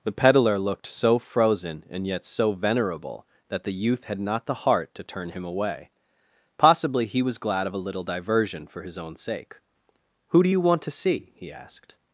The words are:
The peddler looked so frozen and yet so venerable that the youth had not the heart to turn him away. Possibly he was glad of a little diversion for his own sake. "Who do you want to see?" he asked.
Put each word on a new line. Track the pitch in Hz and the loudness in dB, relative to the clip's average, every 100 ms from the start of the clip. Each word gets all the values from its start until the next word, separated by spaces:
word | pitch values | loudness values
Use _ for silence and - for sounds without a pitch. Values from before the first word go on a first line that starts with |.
The | 113 | -6
peddler | - 127 135 113 101 | 4 6 6 4 2
looked | 98 98 - | -2 -4 -8
so | - 117 120 | 0 2 2
frozen | - 123 110 101 85 80 - | 0 2 2 2 -2 -10 -10
and | 92 95 | -6 -4
yet | 92 | -6
so | - - 110 | -6 -2 0
venerable | 95 104 120 101 80 69 55 _ _ _ | 0 0 0 -2 -6 -10 -12 _ _ _
that | 98 | -6
the | 104 | -6
youth | 95 110 123 | -2 -2 -2
had | - 98 | -4 -6
not | 101 113 | -4 -4
the | - 127 | -4 -2
heart | - 101 80 | 2 2 0
to | - | -12
turn | 90 95 87 | -12 -10 -10
him | 87 | -8
away. | 87 92 104 69 - _ _ _ _ _ _ - | -8 -4 -4 -6 -14 _ _ _ _ _ _ 6
Possibly | 156 165 147 127 | 6 6 2 0
he | 113 127 | 0 0
was | 127 117 | -2 -2
glad | 110 95 98 | -2 -2 -2
of | |
a | 95 | -4
little | 95 92 | -6 -6
diversion | 90 90 90 113 107 82 76 | -6 -6 2 2 2 -6 -12
for | - | -12
his | 90 87 | -10 -10
own | 80 | -10
sake. | - - 101 - - _ _ _ _ _ _ _ | -10 -8 -8 -10 -20 _ _ _ _ _ _ _
"Who | 170 | 4
do | 180 | 4
you | 185 | 4
want | 175 170 | 4 2
to | 160 | 0
see?" | - 190 135 - | -4 -2 -2 -6
he | _ - | _ -16
asked. | 127 - - - _ _ | -16 -18 -20 -20 _ _